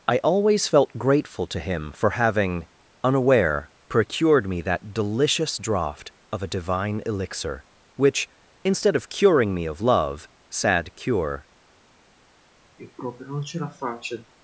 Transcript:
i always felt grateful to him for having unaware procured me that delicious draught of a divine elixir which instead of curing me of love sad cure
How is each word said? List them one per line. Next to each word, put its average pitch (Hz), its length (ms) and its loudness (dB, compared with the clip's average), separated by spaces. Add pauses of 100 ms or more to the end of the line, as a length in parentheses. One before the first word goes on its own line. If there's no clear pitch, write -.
i 120 160 0
always 202 440 2
felt 139 300 2
grateful 131 500 0
to - 120 -6
him 78 320 -4
for 101 200 0
having 98 540 0 (380)
unaware 123 680 2 (160)
procured 123 600 2
me 90 140 -4
that 92 320 -4
delicious 113 680 0
draught 90 520 -4 (200)
of 95 100 -6
a 95 60 -6
divine 95 580 -2
elixir 90 600 -6 (300)
which 135 340 2 (340)
instead 190 320 2
of - 140 -2
curing 135 440 4
me 85 120 -2
of 80 160 -6
love 85 480 0 (200)
sad 87 460 0
cure 76 540 -4 (3000)